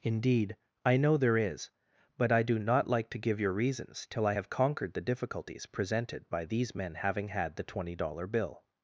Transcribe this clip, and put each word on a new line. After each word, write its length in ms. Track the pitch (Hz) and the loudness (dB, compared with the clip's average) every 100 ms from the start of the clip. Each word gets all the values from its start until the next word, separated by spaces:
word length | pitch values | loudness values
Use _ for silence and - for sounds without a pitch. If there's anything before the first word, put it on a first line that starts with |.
Indeed, 520 | 117 113 127 123 101 104 _ _ | 0 0 2 2 2 -6 _ _
I 140 | 127 127 | 2 4
know 200 | 147 156 | 4 4
there 200 | 127 113 | 6 4
is, 320 | 104 71 - _ _ _ _ - | 2 -4 -12 _ _ _ _ -2
but 140 | 117 | 4
I 120 | 117 | 4
do 140 | 117 113 | 4 0
not 300 | 107 131 - | 2 2 2
like 220 | 120 - | 0 -2
to 60 | 110 | -4
give 220 | 113 104 | -2 0
your 120 | 98 | 0
reasons 560 | 95 127 127 - - - | 2 0 -2 -10 -14 -8
till 160 | 120 | 0
I 80 | 107 | 0
have 180 | 104 - | 0 -4
conquered 440 | - 135 147 92 | 0 0 0 -4
the 80 | 90 | -4
difficulties 640 | 90 123 117 87 - - - | -2 -2 -4 -6 -10 -14 -10
presented 640 | - 92 110 120 67 - | -4 -2 -2 -4 -10 -6
by 160 | 85 85 | -6 -2
these 280 | 113 123 - | -2 -2 -4
men 200 | 90 78 | -8 -4
having 340 | 98 101 101 | -2 -2 -4
had 260 | 101 82 80 | -4 -4 -6
the 80 | |
twenty 320 | - 101 87 85 | -8 -6 -6 -4
dollar 300 | 80 76 95 | -6 -4 -2
bill." 380 | 113 87 - _ _ | -2 -2 -8 _ _